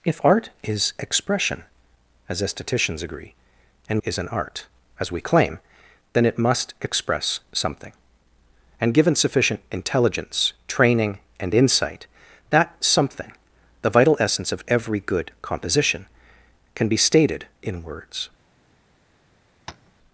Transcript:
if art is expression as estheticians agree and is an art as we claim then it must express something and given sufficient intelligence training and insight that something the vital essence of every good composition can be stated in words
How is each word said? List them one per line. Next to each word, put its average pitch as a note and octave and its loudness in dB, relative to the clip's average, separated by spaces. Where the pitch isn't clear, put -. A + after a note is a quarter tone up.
if - -2
art G3+ 4
is G#2+ -4
expression - -4
as F2+ -4
estheticians F#2+ -4
agree D#2 -14
and G#2+ 0
is G2 -4
an F2+ -6
art - -6
as F#2 -4
we E2+ -4
claim E2+ 0
then A#2 4
it A2+ 0
must A#2+ 0
express - -4
something - -6
and A#2 0
given D3+ 4
sufficient - 0
intelligence - -2
training A2+ 2
and F#2 -4
insight G#2+ 2
that D#3 2
something - 0
the - 0
vital C3 6
essence G2+ 0
of F#2+ -8
every A2+ 0
good F2+ -4
composition F#2+ -2
can A#2 0
be G#2+ 2
stated - 2
in F2 -6
words - -12